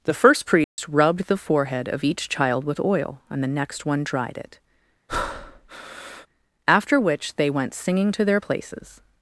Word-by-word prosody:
The 160 -2 0
first 250 - +6
priest 170 -3 +1
rubbed 160 +5 +3
the 200 - +1
forehead 140 -7 -1
of - - -5
each 150 +4 -1
child 130 -2 0
with 145 0 -4
oil, 185 -8 -1
and 135 - -4
the 135 +2 -2
next 140 +4 -6
one 145 -1 -1
dried 135 -4 -4
it. - - -15 2.1
After 210 +9 +5
which 165 - -1
they 150 -2 +2
went 140 -2 -3
singing 190 +3 0
to 215 +1 0
their 205 0 +3
places. - - -8
150 Hz, 165 wpm, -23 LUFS, 140-195 Hz, 2.1 s, first